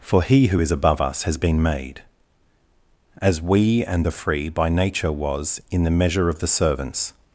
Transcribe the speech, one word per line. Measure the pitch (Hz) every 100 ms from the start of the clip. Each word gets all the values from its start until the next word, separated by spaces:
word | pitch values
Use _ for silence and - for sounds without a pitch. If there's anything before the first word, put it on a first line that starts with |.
For | - 92
He | 85 135 120
Who | 92
is | 80
above | 76 80 76
us | 69 -
has | - 76
been | 85 80
made | 80 71 65 - - _ _ _ _ _ _ _ _ _ _ -
as | 98 80
we | 85 101 110 117
and | 98 90
the | 82
Free | - - 76 76
by | 82 82
Nature | 85 95 - 85
was | 73 73 71 76 - _
in | 92
the | 82
measure | 82 90 90 85
of | 80
the | 85
servants. | - 82 67 67 - - _ _